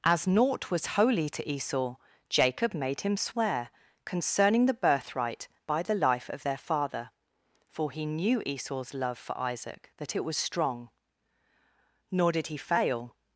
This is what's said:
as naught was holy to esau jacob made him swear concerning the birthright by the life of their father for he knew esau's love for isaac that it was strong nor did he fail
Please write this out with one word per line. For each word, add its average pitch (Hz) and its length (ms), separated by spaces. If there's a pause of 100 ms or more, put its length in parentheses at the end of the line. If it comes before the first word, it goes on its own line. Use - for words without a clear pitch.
as 170 220
naught 226 460
was - 260
holy 202 320
to - 180
esau 131 500 (300)
jacob 143 460
made 139 280
him 202 140
swear 185 540 (340)
concerning 202 640
the 254 80
birthright 135 720 (200)
by 156 160
the 214 120
life 131 340
of - 160
their 139 140
father 139 540 (560)
for 151 240
he 151 140
knew 175 400
esau's 135 480
love 127 260
for - 180
isaac - 600
that - 180
it 165 80
was 151 140
strong 123 540 (1200)
nor 180 200
did 165 160
he 151 100
fail 135 600 (180)